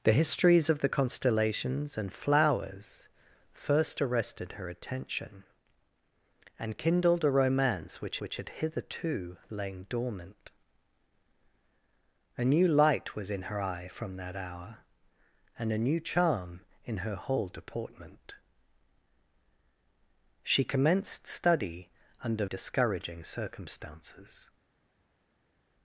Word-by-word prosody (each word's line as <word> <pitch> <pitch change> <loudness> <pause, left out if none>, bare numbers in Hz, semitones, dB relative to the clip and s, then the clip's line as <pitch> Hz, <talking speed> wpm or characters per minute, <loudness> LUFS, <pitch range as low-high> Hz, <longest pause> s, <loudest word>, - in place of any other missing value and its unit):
The 110 - +7
histories 165 +3 +6
of 160 -2 +3
the 140 - +2
constellations 130 +2 0
and 100 -3 -4
flowers 145 -10 +1 0.4
first 150 +2 0
arrested 120 -8 -1
her 90 - -8
attention, 95 +1 -7 1.1
and 110 -1 -5
kindled 175 0 +3
a 150 - +6
romance 130 - +2
which - - -3
which - - -5
had - - -7
hitherto 155 - -4
lain 100 -3 -7
dormant. 105 -6 -6 1.9
A 120 - -2
new 150 +9 +5
light 150 -2 +4
was 105 -1 -6
in 95 -2 -3
her 105 +1 -4
eye 90 -2 -4
from 95 0 -8
that 90 0 -8
hour, 90 +3 -9 0.8
and 115 -1 -2
a 110 - 0
new 145 +9 +1
charm 120 - 0 0.2
in 115 -3 -5
her 100 +3 -4
whole 120 +3 -2
deportment. 90 - -11 2.1
She 135 - +4
commenced 155 +9 +2
study 95 - +1 0.3
under 110 -3 -1
discouraging 85 -3 -1
circumstances. 80 +1 -9
115 Hz, 105 wpm, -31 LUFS, 95-145 Hz, 2.1 s, The